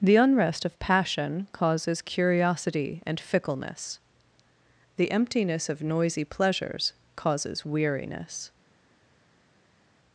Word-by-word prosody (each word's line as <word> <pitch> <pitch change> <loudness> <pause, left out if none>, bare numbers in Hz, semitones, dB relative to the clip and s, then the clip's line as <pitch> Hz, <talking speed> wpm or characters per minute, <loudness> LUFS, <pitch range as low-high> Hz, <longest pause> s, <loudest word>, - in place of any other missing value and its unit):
The 200 +2 +9
unrest 230 - +5
of 180 - -4
passion 175 -2 +1
causes 165 0 0
curiosity 175 -4 +1
and 160 0 -3
fickleness; 155 -7 -3 1.0
the 175 - +2
emptiness 200 -7 +1
of 155 0 -4
noisy 160 0 0
pleasures 190 +4 0 0.2
causes 150 0 -2
weariness. 145 - -3
165 Hz, 90 wpm, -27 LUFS, 155-185 Hz, 1.0 s, The